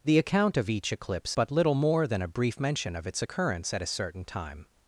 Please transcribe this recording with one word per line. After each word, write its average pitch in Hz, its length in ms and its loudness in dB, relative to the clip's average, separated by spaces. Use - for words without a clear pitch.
The 156 140 6
account 196 400 4
of 110 100 2
each 110 240 -2
eclipse - 460 -4
but 120 200 0
little 156 220 4
more 151 340 2
than 104 140 0
a 90 60 -2
brief 120 340 -2
mention 139 340 -2
of 82 120 -6
its - 160 -4
occurrence 107 520 -2
at 92 100 -4
a 85 40 -6
certain 92 380 -6
time. 78 440 -10